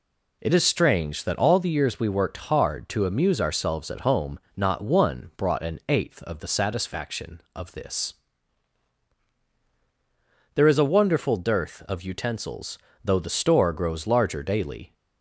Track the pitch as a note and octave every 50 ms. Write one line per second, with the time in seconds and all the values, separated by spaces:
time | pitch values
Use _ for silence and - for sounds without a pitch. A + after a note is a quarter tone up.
0 | _ _ _ _ _ _ _ _ - A2 D#3+ F3 - - - - F3 D3+ G#2+ F2
1 | D#2+ D2+ D2 - - F#2 E2+ - A2+ C#3+ F3 F#3+ E3+ F3+ D#3+ D3 C#3 B2+ - -
2 | A#2 G#2+ F#2+ G2 F#2+ F#2 - - - - D#3 D3 A2 D#2 D2+ B1+ - - - A2+
3 | G2 F2+ F#2+ A#2+ E3+ G3 F3+ A#2 F2+ D#2 - - - F2 D#2+ D#2+ D#2 - - -
4 | F2+ B2 C3+ F#2+ D2 C#2+ D2 - _ _ _ - G2 F#2+ F2+ - G#2 A2 D#3 G3
5 | D#3 F2 C#2 B1 - - _ - F#2+ - E2 - - E2+ E2 - _ - D3 A#2
6 | E2+ - _ - - - E2+ D#2 - - - - G2+ G#2 G#2 - - - - E2
7 | D2+ - - - D#2 D#2+ E2+ E2+ _ _ _ - F2+ - - C2+ B1+ - - -
8 | - - - _ _ _ _ _ _ _ _ _ _ _ _ _ _ _ _ _
9 | _ _ _ _ _ _ _ _ _ _ _ _ _ _ _ _ _ _ _ _
10 | _ _ _ _ _ _ _ _ _ _ _ D3 C#3+ D#3 C#3+ C#3+ D3 C#3 E3 G#3
11 | G#3 G3 E3+ D3 - C#3+ A#2+ F#2 F2 A#2 A2 F#2+ D#2 - - - - - G2 F2
12 | F2 F#2 F2+ - - A#2+ A#2 G#2 - - A#1 - - - - - _ _ _ _
13 | - - F#2+ F#2 E2 - - - - E3 E3 C#3+ F#2+ F2 D#2+ D#2 F2+ E2 D#2+ D#2+
14 | D#2 G#2+ A#2 B2 A2 F2+ - D2 C#2+ - G2+ A2 F2+ C#2+ A#1+ A1 - - _ _
15 | _ _ _ _